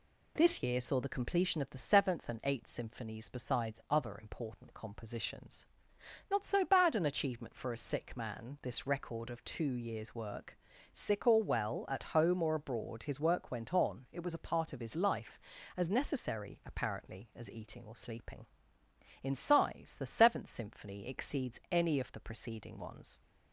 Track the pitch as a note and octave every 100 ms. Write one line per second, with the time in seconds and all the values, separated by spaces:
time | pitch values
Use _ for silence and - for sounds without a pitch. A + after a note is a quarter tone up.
0 | _ _ _ - E4+ - B2 B2 - C3
1 | B2 - A#2+ F3 F#3 D#3 C#3 - - G3+
2 | F#3+ E3+ - A2+ C#3 C#3 - - A2+ -
3 | A2 A2 G#2+ A#2+ - B2+ A2+ - _ D3+
4 | A#2+ G2 G#2+ - A2+ - - - G#2 G2+
5 | G#2+ A#2 - - - - - _ _ _
6 | - - - G4+ - G4+ F4 F#4 F4 A#3+
7 | D#3 - C3+ A#2 A#2 - B2+ A#2 - C#3
8 | - - A2+ - A2+ C#3+ B2+ - C3+ C#3
9 | - A2+ A#2 A#2+ - - D3+ B2 A#2 A2
10 | A2 - G#2+ A2+ - - _ - - -
11 | - G#3 B3 A3 F#3 A#2+ G#2+ D3 - C3+
12 | - D#3+ E3 F3+ D#3+ D#3 D3 A#2+ G#2+ A2
13 | - C#3 D#3 F3 - A#2+ A#2 F#3 B2 F#2+
14 | B2+ F3 E3+ D#3 - E3 D#3+ B2+ A#2 D#3+
15 | G3 A2 A2+ - - - - - E3+ A3
16 | C#4+ C#4 - A2+ G#2 G#2+ - - A#2 G2+
17 | - G2 A2+ - A#2+ A2+ G#2 A2+ G#2 A2
18 | - A#2 - - A2+ _ _ _ _ _
19 | - - C3+ C#3 - C#4+ - - - -
20 | C3 - A#3 C#3 - - G#2+ - G#2 G2+
21 | - - - C#3 B2+ - _ F3 E3+ C#3+
22 | B2 - - A2+ - A2+ G2+ G#2 F2 F2
23 | - - _ _ _